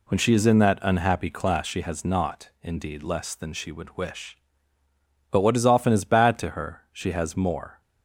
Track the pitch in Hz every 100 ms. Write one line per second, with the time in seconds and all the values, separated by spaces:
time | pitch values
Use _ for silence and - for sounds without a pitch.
0 | _ 98 - 110 110 110 104 95 98 92
1 | 92 90 87 - 98 80 - 92 85 78
2 | 90 92 76 - - _ 87 82 76 76
3 | 80 82 - - 80 76 - 78 80 -
4 | 90 - - _ _ _ _ _ _ _
5 | _ _ _ 101 101 120 123 123 123 107
6 | - 113 117 117 87 - 78 - _ -
7 | 98 85 82 - 92 76 - - _ _